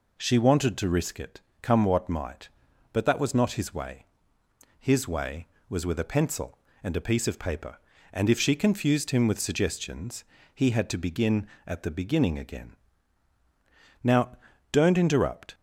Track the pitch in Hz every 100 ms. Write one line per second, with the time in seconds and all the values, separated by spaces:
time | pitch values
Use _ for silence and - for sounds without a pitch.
0 | _ _ - 123 120 143 139 92 95 87
1 | - - 71 - _ _ - 113 101 90
2 | - 82 65 - - _ _ _ _ -
3 | - 143 139 123 127 - - 78 65 65
4 | _ _ _ _ _ _ _ _ - 135
5 | - 80 67 78 - _ _ 90 87 82
6 | - 139 156 - 64 _ _ _ 101 82
7 | - 117 110 - - 78 65 - _ _
8 | _ - 107 117 - 147 208 196 147 147
9 | - 127 117 98 - - 92 - - 65
10 | 110 - _ _ _ - 131 113 - 98
11 | 87 82 110 107 101 - - 85 85 82
12 | 92 160 104 73 64 62 60 - _ _
13 | _ _ _ _ _ _ _ _ - _
14 | 120 123 120 - - _ _ 143 165 180
15 | 175 143 73 58 - -